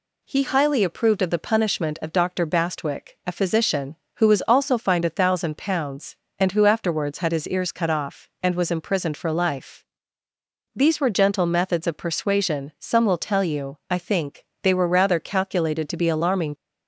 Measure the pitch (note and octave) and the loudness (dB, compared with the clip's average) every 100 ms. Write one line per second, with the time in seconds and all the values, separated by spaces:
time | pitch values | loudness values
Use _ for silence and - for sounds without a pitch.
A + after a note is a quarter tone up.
0 | _ _ _ C4+ C4+ C4 D4 C#4+ F#3 - | _ _ _ -2 0 2 2 2 0 2
1 | A3+ G#3 F3 E3+ - A3 A3 - D#3 D3+ | 0 2 0 -2 0 0 0 -2 -4 -4
2 | D#3+ F#3 F3 - D#3+ E3+ F3 - D#3 C#3+ | -2 0 0 -2 -2 0 -2 -4 -6 -6
3 | - _ - - F#3 A3 A3 D3 C3+ D#3+ | -10 _ -10 -4 0 0 0 -2 -6 -12
4 | _ _ G#3+ G#3 - C4 C4+ B3 - F3 | _ _ 4 4 4 2 2 -2 0 0
5 | E3 - F#3 F#3 D#3+ D3+ - F#3 D3 C#3 | 0 0 0 0 -2 -6 -4 -4 -4 -8
6 | - - _ _ F#3+ G3+ G#3 A3 F#3 D#3 | -14 -20 _ _ 0 4 4 4 0 -2
7 | D3 - E3+ E3 - F#3 F3+ - E3 D#3 | -4 -2 -2 -2 -2 -4 -4 -4 -2 -2
8 | C#3 - - _ F#3 F3 E3+ E3 - F#3+ | -4 -10 -20 _ -2 0 0 -2 -2 -2
9 | E3 D3+ E3 D#3+ F3 C#3 - - _ _ | -2 -4 -4 -2 -2 -4 -12 -20 _ _
10 | _ _ _ _ _ _ _ G#3 D4 D#4 | _ _ _ _ _ _ _ 2 2 4
11 | C4 G3 G3 G3 F3 E3+ F3+ E3+ E3 D#3 | 0 2 2 2 0 0 0 0 -2 -4
12 | E3+ - - G3+ G3 D3 C#3 _ - A#3 | -6 -4 0 0 0 -4 -6 _ 0 2
13 | A3+ F3+ - G3 F3+ D3 C#3 C#3 _ F3+ | 2 0 0 0 0 -2 -6 -10 _ -6
14 | - F#3+ C#3+ - _ _ F#3+ F#3 F3 F3+ | 0 -2 -2 -10 _ _ 0 2 2 2
15 | F#3+ E3+ - G3 F#3+ F#3 D#3+ D#3 D3+ E3 | 2 0 0 -2 0 0 0 0 -4 0
16 | E3+ D#3 E3+ F#3+ D3+ D3 _ _ | 0 2 0 0 -2 -6 _ _